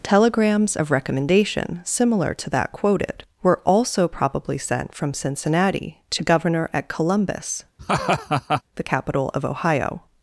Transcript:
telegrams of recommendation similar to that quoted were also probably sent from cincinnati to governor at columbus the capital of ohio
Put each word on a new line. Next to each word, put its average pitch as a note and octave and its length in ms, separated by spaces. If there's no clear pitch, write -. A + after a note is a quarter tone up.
telegrams G#3+ 720
of D3+ 160
recommendation D#3 920
similar A3+ 480
to - 180
that B2 200
quoted - 540
were F3+ 220
also G3 420
probably C#3 500
sent - 380
from C#3+ 180
cincinnati D#3+ 880
to - 120
governor E3 500
at D3 160
columbus - 760
the - 80
capital C3+ 500
of C#3 100
ohio - 600